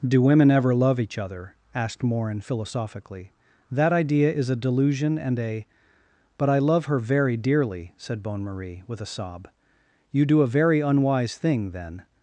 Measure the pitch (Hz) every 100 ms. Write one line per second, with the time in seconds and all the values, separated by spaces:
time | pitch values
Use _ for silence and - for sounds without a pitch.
0 | 131 127 131 151 139 139 127 123 131 123
1 | 110 - 95 92 92 _ _ 127 113 -
2 | 123 117 110 104 - 120 107 123 110 104
3 | - 95 98 _ _ _ _ 123 160 170
4 | 151 147 147 151 127 123 127 123 143 135
5 | 151 156 131 120 113 110 - _ _ _
6 | _ _ _ - 139 139 143 170 147 139
7 | 113 139 135 113 120 147 123 92 87 _
8 | - 113 104 101 101 95 92 90 92 104
9 | 104 - 92 87 95 _ _ _ _ _
10 | _ 139 147 151 135 135 165 151 143 139
11 | 135 135 120 - 165 127 98 90 85 90
12 | - _